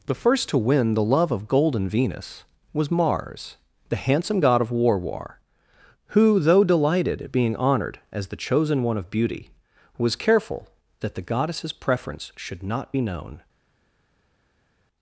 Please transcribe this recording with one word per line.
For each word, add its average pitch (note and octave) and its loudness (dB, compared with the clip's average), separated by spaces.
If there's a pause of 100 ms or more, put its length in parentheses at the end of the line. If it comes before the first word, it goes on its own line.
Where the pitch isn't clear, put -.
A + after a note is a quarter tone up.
The C3+ 0
first B3+ 2
to D3+ 0
win A#2 2
the G#2+ 2
love D3 2
of G#2+ -4
"golden" C3 0
Venus G#2 -4 (260)
was D3 -2
Mars, D3+ -2 (320)
the A2+ -2
handsome F3 0
god B2 4
of A2+ -2
war A#2 2
war, C2 -8 (720)
who, G#3+ 6
though F3 6
delighted D#3+ 0
at - -12
being A#2+ 0
honored B2 0 (120)
as G2+ -6
the - -10
chosen D3 0
one A2+ -2
of F#2 -8
beauty, G#2+ -2 (480)
was A#2 0
careful - 0 (320)
that - -6
the F#2+ -6
goddess's C3+ -4
preference - -4
should - -12
not A2 -6
be C3+ -2
known. F2 -6 (1600)